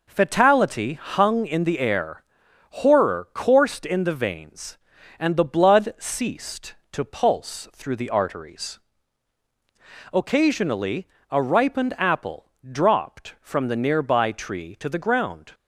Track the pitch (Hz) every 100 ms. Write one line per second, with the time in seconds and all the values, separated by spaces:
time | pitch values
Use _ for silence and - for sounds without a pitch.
0 | _ - 185 190 254 277 185 - 107 151
1 | - - 202 226 196 160 170 147 123 98
2 | 80 78 _ _ _ _ _ - 269 294
3 | 156 87 - - - 262 277 - 151 185
4 | 175 151 113 82 78 - - - _ _
5 | - - 165 165 160 165 185 208 214 -
6 | - - 240 - - - - - _ -
7 | 139 - 233 104 - - - _ 139 120
8 | 120 110 95 87 78 - - - _ _
9 | _ _ _ _ _ _ _ _ _ -
10 | - 185 - 277 311 240 180 107 98 135
11 | - _ _ 139 131 185 269 - 254 -
12 | 185 160 - 78 _ _ 131 131 190 170
13 | - - - - - 147 127 117 131 156
14 | 135 120 110 107 - 95 82 - 147 170
15 | 208 247 113 82 - _